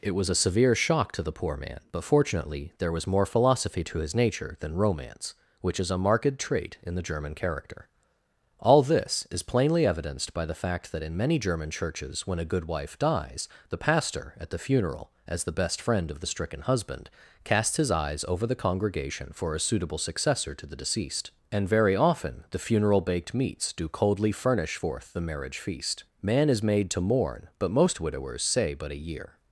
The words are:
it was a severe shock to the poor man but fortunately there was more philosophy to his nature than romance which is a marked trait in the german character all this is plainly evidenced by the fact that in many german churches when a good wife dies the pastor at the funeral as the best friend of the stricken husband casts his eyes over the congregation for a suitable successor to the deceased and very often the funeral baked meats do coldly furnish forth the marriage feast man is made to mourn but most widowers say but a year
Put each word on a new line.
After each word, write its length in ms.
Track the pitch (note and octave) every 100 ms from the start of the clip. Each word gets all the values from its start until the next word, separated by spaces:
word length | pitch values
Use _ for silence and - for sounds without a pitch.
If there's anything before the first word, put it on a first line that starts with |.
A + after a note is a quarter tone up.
it 140 | G2+
was 160 | F#2 F#2
a 140 | F2+
severe 280 | - F#2+ B2+
shock 380 | A2+ - D#3+ A2+
to 120 | -
the 80 | D#2+
poor 240 | - F2
man 240 | C#2 - - _
but 120 | E2+
fortunately 720 | - D3 C#3+ E2+ D2 C#2+ D2+ _
there 120 | F2
was 140 | E2
more 200 | G2 G2
philosophy 580 | G2 A2+ B2+ B2+ - -
to 160 | - D#2+
his 160 | D#2
nature 420 | A2 A#2+ - - -
than 140 | D#2
romance 600 | D#2+ G#2+ F3+ B2 - - - _ _
which 180 | F#2 E2+
is 120 | F2+
a 60 | F#2
marked 420 | G2 A2+ C#3+ C3+
trait 400 | - A#2+ - -
in 140 | F2
the 80 | F2
german 320 | E2+ D2+ D2
character 520 | D2+ F#2 D2 - - - _ _ _ _ _ _ _
all 220 | A2+ C#3+
this 460 | C3 D#3 - - -
is 140 | -
plainly 420 | - B2 C#3+ E3+
evidenced 480 | C3 E2+ D#2+ C2+ -
by 120 | F2
the 100 | D#2+
fact 360 | E2 F2+ F2 -
that 120 | D#2+
in 140 | D2+ E2+
many 200 | C3 E3
german 320 | G2 E2 D#2
churches 560 | - E2 - C2+ -
when 140 | - F2
a 60 |
good 200 | E2 F#2
wife 320 | D#2+ D#2 C#2+ -
dies 500 | D3 B2 C#2 - - - _
the 100 | -
pastor 560 | - D#3+ - - D2 -
at 120 | -
the 80 | E2+
funeral 540 | - C3+ F2 C2+ - _ -
as 160 | E2+
the 160 | - E2
best 220 | F2 -
friend 280 | - G#2+ D#2+
of 100 | D#2
the 60 | -
stricken 360 | - D#2+ -
husband 480 | - B2+ F#2 C2 - - - _
casts 320 | - G#2 - -
his 160 | C#3+
eyes 320 | E2 D2 D2+
over 220 | - F2+ A2+
the 100 | B2+
congregation 760 | - F#2+ G#2 E2+ C#2 - C#2
for 200 | - E2
a 60 | D#2
suitable 380 | - G#2+ E2+ D#2
successor 560 | - - - C3+ -
to 120 | C#2+ C#2+
the 100 | -
deceased 540 | - A2+ C#2+ - - _ _
and 160 | G#2 F#2+
very 280 | A2 G#2+ G2
often 480 | D#3+ D#3+ C#2+ - -
the 60 | -
funeral 440 | - A2 G#2 G2+
baked 320 | F2 F2 -
meats 400 | A#2+ B2+ - -
do 160 | - F2+
coldly 420 | - G#2 G2 G#2+
furnish 460 | G2+ B2+ A#2 D#2 -
forth 360 | E2+ B1+ -
the 80 | F2+
marriage 380 | E2 D2+ C2 -
feast 460 | - D2 - - - _
man 280 | G2 B2+ D3+
is 120 | A#2
made 280 | G#2+ G#2 F#2+
to 80 | G2
mourn 480 | F#2 B2+ E2 A1+ - _
but 140 | F#2
most 280 | A#2 F3 -
widowers 440 | D#2+ C#2+ C2+ A#1
say 300 | - B2+ F2+
but 180 | C#2+ D2
a 60 | C#2+
year 400 | D#2+ D2+ - _ _